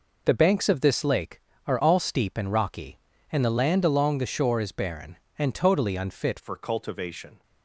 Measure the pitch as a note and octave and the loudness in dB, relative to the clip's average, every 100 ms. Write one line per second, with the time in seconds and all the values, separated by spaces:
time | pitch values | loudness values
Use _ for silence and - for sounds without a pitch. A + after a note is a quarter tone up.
0 | _ _ - A#2+ E3 G3+ - D3 D3 - | _ _ 0 4 4 4 2 4 2 2
1 | C#3+ A#2 E2 - _ _ - B2 D3+ F3+ | 0 0 -2 -14 _ _ -4 2 4 2
2 | - - G2+ - G2 A2 G2 - D#2+ - | 0 -2 -2 -2 -2 -2 -2 -6 -14 -16
3 | _ _ _ D3 A#2+ A#2 C#3 F#3 F3 C#3+ | _ _ _ 0 0 2 2 2 2 2
4 | D3 C#3+ B2 - C3 A#2 G#2 - F#2+ D#2 | 0 0 -4 0 0 0 -2 -4 -6 -6
5 | C#2 - _ - C#3+ - F#3 F3+ G#2 F#2 | -14 -18 _ -4 -4 2 2 2 0 -2
6 | F#2+ - C3+ - - F#2+ - A2+ - F2+ | -4 -4 -4 -4 -10 -10 -4 -4 -4 -6
7 | F2+ E2 D#2 G2 _ _ | -8 -8 -16 -20 _ _